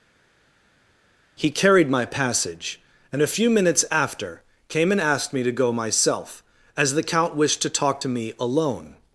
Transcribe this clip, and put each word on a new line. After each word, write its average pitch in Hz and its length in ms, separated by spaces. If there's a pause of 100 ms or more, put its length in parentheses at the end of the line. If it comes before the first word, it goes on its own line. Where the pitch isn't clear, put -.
(1400)
He 151 140
carried 190 360
my 127 160
passage, 113 760 (320)
and 139 100
a 147 60
few 226 200
minutes 190 440
after 117 500 (260)
came 165 220
and 202 100
asked 151 320
me 131 120
to 123 80
go 120 200
myself, 113 720 (340)
as 143 180
the 156 100
count 165 320
wished 147 260
to 151 80
talk 139 320
to 139 80
me 117 320
alone. 120 560 (180)